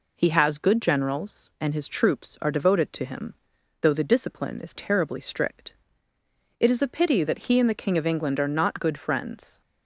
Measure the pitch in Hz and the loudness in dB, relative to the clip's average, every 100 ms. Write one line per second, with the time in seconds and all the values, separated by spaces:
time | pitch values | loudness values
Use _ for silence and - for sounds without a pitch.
0 | _ _ 175 160 151 147 190 226 - 143 | _ _ 2 4 2 2 0 2 2 0
1 | 135 143 202 - - _ 156 151 - - | 0 -4 -8 -14 -20 _ -4 -4 -6 2
2 | - 139 - - 151 143 175 196 151 - | 2 2 -6 -6 -4 2 2 2 -2 -4
3 | 131 131 - - _ _ _ _ 156 147 | -8 -6 -10 -14 _ _ _ _ 0 2
4 | 147 247 - - 139 57 - - - 202 | 2 2 0 -8 -8 -8 -12 -12 -2 -2
5 | 151 139 - - - _ - _ _ _ | 0 -6 -10 -4 -4 _ -20 _ _ _
6 | _ _ _ _ _ _ 240 247 277 - | _ _ _ _ _ _ 2 2 -2 0
7 | 339 226 156 - - 247 240 214 - 175 | 2 2 0 -4 0 2 2 0 0 0
8 | 156 160 147 139 143 151 185 - 165 147 | 0 -2 0 -2 0 0 0 0 -4 -2
9 | - 135 - - - - _ _ | -4 -4 -4 -12 -16 -20 _ _